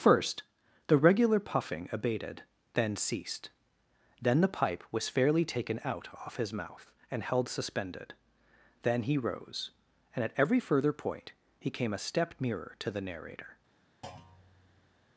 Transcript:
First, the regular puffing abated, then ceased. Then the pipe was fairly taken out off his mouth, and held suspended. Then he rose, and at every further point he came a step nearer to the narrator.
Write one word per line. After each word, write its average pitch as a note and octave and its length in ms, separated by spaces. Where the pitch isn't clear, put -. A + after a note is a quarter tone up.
First, B2+ 400
the D#3 100
regular G3+ 420
puffing G#2+ 520
abated, A2 500
then G#2+ 220
ceased. - 560
Then B2 220
the F#3+ 60
pipe G#2 440
was - 180
fairly D3+ 360
taken A#2 380
out G2 240
off - 120
his A2 140
mouth, F2+ 400
and A#2+ 100
held B2+ 260
suspended. - 680
Then A#2+ 220
he C#3+ 160
rose, - 500
and A#2+ 100
at - 100
every F3 240
further D3 320
point - 420
he C#3 100
came A#2 240
a G2 60
step - 400
nearer G#2+ 400
to - 100
the G2+ 100
narrator. E2+ 580